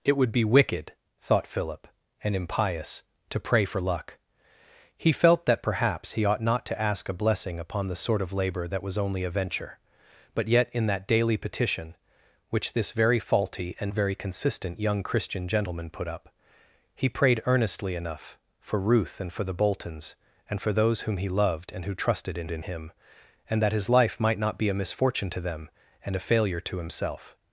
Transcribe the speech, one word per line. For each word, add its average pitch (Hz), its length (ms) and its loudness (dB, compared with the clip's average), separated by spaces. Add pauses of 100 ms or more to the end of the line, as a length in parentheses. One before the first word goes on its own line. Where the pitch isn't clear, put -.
It 143 140 4
would 127 140 2
be 117 120 4
wicked, 107 500 4 (280)
thought 101 240 2
Philip, 80 420 -6 (360)
and 104 120 0
impious, 92 680 -2 (260)
to 107 100 -4
pray 110 260 2
for 95 140 -4
luck; 90 380 -4 (800)
he 165 140 4
felt 170 340 4
that 117 160 4
perhaps 101 520 0
he 107 120 0
ought 101 160 2
not 117 240 0
to 110 160 -4
ask 104 260 0
a 95 60 -4
blessing 98 460 0
upon 98 260 -4
the 92 100 -2
sort 107 240 0
of 95 140 -4
labor 92 340 -2
that 90 140 -4
was 95 160 -4
only 98 260 0
a 92 60 -2
venture; 92 480 -4 (560)
but 107 140 -2
yet 120 240 2
in 113 160 0
that 98 200 0
daily 113 300 2
petition, 85 580 -4 (540)
which - 240 -2
this 113 200 0
very 113 260 4
faulty 101 600 0
and 101 160 -4
very 101 200 0
consistent - 640 -2
young 104 240 0
Christian 92 460 -2
gentleman 87 400 -2
put 85 200 -6
up, 82 200 -10 (680)
he 131 140 -2
prayed 127 380 2
earnestly 107 480 0
enough 85 440 -8 (220)
for - 180 -2
Ruth 101 400 2
and 90 140 -6
for 101 120 -4
the 92 100 -4
Boltons 90 600 -2 (360)
and 107 100 -2
for 104 140 -2
those 110 280 2
whom 104 140 -2
he 92 140 -2
loved 92 420 0
and 90 140 -8
who 95 80 -4
trusted 92 420 -2
in 82 140 -6
in 80 120 -4
him, 80 300 -8 (560)
and 110 140 2
that 104 120 2
his 104 140 0
life 123 320 4
might 110 200 2
not 110 180 0
be 107 120 2
a 98 100 0
misfortune 101 500 0
to 90 120 -6
them 80 280 -6 (340)
and 95 120 -4
a - 140 -6
failure 104 320 2
to - 180 -6
himself. 80 560 -6 (160)